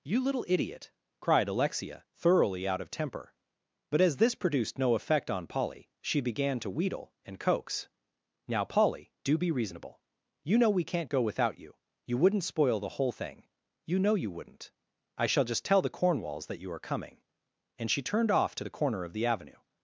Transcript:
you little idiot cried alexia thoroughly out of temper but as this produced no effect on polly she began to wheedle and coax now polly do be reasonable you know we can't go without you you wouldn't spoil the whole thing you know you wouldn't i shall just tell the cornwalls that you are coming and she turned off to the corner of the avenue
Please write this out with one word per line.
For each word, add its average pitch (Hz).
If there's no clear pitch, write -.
you 180
little 262
idiot 127
cried 131
alexia 98
thoroughly 110
out 92
of 85
temper -
but 156
as 165
this 233
produced 135
no 127
effect -
on 95
polly 92
she -
began 127
to 101
wheedle 139
and 98
coax -
now 110
polly 101
do 147
be 170
reasonable 104
you 185
know 233
we 190
can't 170
go 135
without 110
you 78
you 120
wouldn't 185
spoil 127
the 95
whole 131
thing -
you 180
know 202
you 123
wouldn't 78
i 117
shall 135
just 117
tell 196
the 139
cornwalls 90
that 98
you 92
are 80
coming 101
and 113
she 143
turned 220
off 135
to -
the 95
corner 110
of 85
the 110
avenue 92